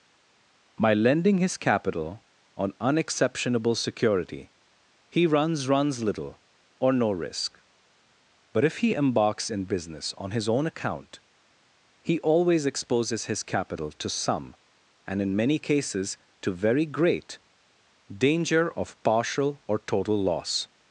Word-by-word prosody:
By 110 -1 +6
lending 155 - +5
his 185 0 +1
capital 85 +8 -1 0.3
on 95 +1 -2
unexceptionable 125 -3 +1
security - - -1 0.6
he 170 +1 +4
runs 150 -2 +1
runs 140 -2 +2
little 95 -10 -4 0.4
or 130 0 +4
no 120 -4 +2
risk. 90 -5 -4 0.9
But 110 - +2
if 155 +2 +3
he 230 -2 +2
embarks 110 -7 +2
in 95 -1 -3
business 80 -5 -5
on 100 0 -9
his 115 -1 -2
own 125 +8 +2
account, 160 - -7 0.8
he 165 -1 -1
always 165 0 +4
exposes 120 -5 -1
his - - -3
capital 80 -3 -4
to - - -7
some, 65 -2 -2 0.5
and 95 +1 -3
in 95 -1 -1
many 130 +9 +2
cases 115 -12 -1 0.3
to - - -1
very 110 - +2
great, 155 +3 0 0.8
danger 160 +7 +3
of - - -8
partial 140 +6 +1
or 105 +1 0
total 100 +1 -1
loss. 90 - -1
120 Hz, 125 wpm, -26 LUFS, 100-150 Hz, 0.9 s, By